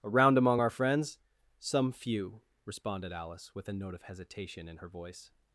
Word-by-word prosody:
Around 130 +5 +7
among 125 -1 +5
our 115 -1 +4
friends?" 145 +4 0 0.4
"Some 130 -3 0
few," 110 -4 -6 0.2
responded 100 -3 -8
Alice, 85 +1 -11
with 100 - -11
a 105 - -7
note 95 -2 -8
of 85 - -19
hesitation 90 -2 -13
in 80 -1 -15
her 90 +1 -16
voice. 85 0 -14
100 Hz, 175 wpm, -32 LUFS, 90-125 Hz, 0.4 s, Around